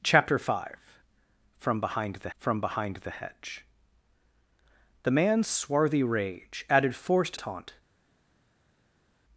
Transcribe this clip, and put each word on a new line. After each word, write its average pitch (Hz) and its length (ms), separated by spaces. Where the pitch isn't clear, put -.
CHAPTER 147 360
five - 380
FROM 113 200
BEHIND 101 380
THE 95 220
FROM 110 200
BEHIND 101 380
THE - 120
HEDGE - 560
The 127 80
man's 208 340
swarthy 147 560
rage 101 680
added 135 260
force 180 340
to - 100
taunt. - 420